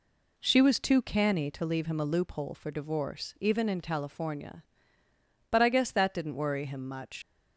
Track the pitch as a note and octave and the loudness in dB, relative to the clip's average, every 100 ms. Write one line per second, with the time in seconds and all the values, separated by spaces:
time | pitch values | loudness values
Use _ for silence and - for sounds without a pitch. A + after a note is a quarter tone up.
0 | _ _ _ _ - B3+ C4+ B3 - C4 | _ _ _ _ 4 6 6 4 2 2
1 | - G#3 G#3 F#3 C#3+ - E3 E3 D#3+ D#3 | 2 2 2 2 -2 -4 -2 -2 0 -2
2 | D3 E3+ F3+ - C#3+ - D3+ D3+ D3+ D#3 | 0 0 -2 -4 -8 -8 -8 -8 -4 -4
3 | C#3 - - - G#3 G#3+ A3 F#3 D#3+ D#3 | -4 -6 -12 -2 0 0 0 -2 -2 -4
4 | C#3+ - D#3+ D3 - E3 _ _ _ _ | -4 -6 -6 -6 -10 -16 _ _ _ _
5 | _ _ _ _ _ A3+ A#3+ B3+ B3 G#3 | _ _ _ _ _ 4 4 4 2 0
6 | F#3+ - D#3 C#3 D3 C#3 C#3+ C#3 C3 C3 | 0 0 -6 -2 -2 -2 -4 -8 -8 -10
7 | C3 - - _ _ | -12 -14 -16 _ _